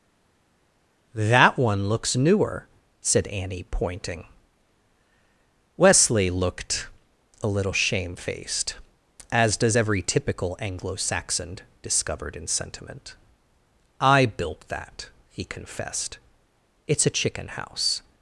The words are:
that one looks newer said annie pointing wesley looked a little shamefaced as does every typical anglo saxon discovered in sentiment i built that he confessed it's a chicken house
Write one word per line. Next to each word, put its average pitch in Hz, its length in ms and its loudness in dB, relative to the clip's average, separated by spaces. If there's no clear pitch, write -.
that 117 420 6
one 101 320 2
looks - 260 -2
newer 160 520 2
said - 280 2
annie 95 360 -6
pointing 90 640 -6
wesley 131 540 6
looked - 580 -2
a 117 60 -2
little 98 260 0
shamefaced - 1000 -4
as 113 260 2
does 117 200 2
every 104 260 2
typical - 580 -2
anglo 95 380 -6
saxon 87 640 -4
discovered - 540 -4
in 85 100 -12
sentiment - 680 -8
i 135 240 6
built 101 420 -8
that - 400 -10
he 95 160 -8
confessed - 720 -10
it's - 180 0
a - 100 2
chicken - 320 -4
house - 540 -6